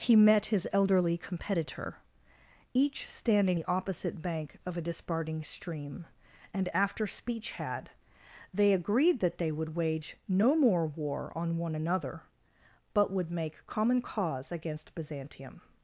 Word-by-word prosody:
He 235 - +6
met 215 -1 +8
his 205 -5 +1
elderly 190 -3 +4
competitor, 170 -1 -4 0.8
each 275 +3 +1
standing 200 -6 +3
the 165 -2 -1
opposite 185 -2 -2
bank 160 -4 -4
of 180 -1 -4
a 170 - -2
disparting 165 -1 -2
stream, 155 -1 -5 0.5
and 190 -2 0
after 200 +3 +1
speech 230 0 -3
had, - - -5 0.6
they 205 0 +5
agreed 235 - +3
that 175 -2 +1
they 165 -2 0
would 160 +2 -4
wage 160 -2 -1
no 205 +9 +5
more 220 - +4
war 150 -2 -4
on 165 0 -1
one 165 -2 -2
another 170 +4 -2 0.7
but 205 -2 +3
would 180 -3 -1
make 160 -2 -4
common 245 +4 +2
cause 165 - -3
against 160 -2 -6
Byzantium. 140 -4 -8
175 Hz, 140 wpm, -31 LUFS, 160-205 Hz, 0.8 s, met